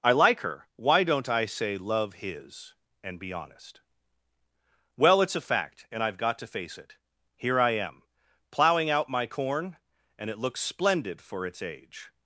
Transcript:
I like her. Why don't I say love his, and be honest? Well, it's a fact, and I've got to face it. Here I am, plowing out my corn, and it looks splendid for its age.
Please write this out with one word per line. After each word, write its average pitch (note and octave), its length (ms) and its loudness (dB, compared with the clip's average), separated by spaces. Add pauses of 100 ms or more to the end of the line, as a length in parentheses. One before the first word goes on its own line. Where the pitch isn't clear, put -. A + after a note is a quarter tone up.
I B2 100 6
like F#3+ 260 6
her. D2+ 280 -8 (100)
Why D3+ 260 4
don't C#3+ 260 0
I A2+ 160 0
say G#2 320 -4
love G#2 380 -2
his, - 580 -12 (300)
and F#2 160 -10
be F#2 120 -12
honest? - 500 -14 (1160)
Well, F#3 240 6
it's F#3 140 0
a E3 60 -2
fact, F#2+ 500 -4
and A2+ 120 -2
I've G#2+ 140 -2
got A2+ 220 -2
to A#2 80 -12
face F2+ 300 -10
it. - 200 -20 (380)
Here B2+ 240 -2
I A#2+ 120 4
am, F#2 320 -6 (460)
plowing D#3+ 400 2
out D3 200 0
my B2 180 -2
corn, D3 500 -4 (400)
and G#2+ 120 -6
it G#2+ 100 -8
looks B2 200 -4
splendid E3 640 -2
for F#2 240 -8
its F2+ 160 -10
age. D2+ 500 -12 (140)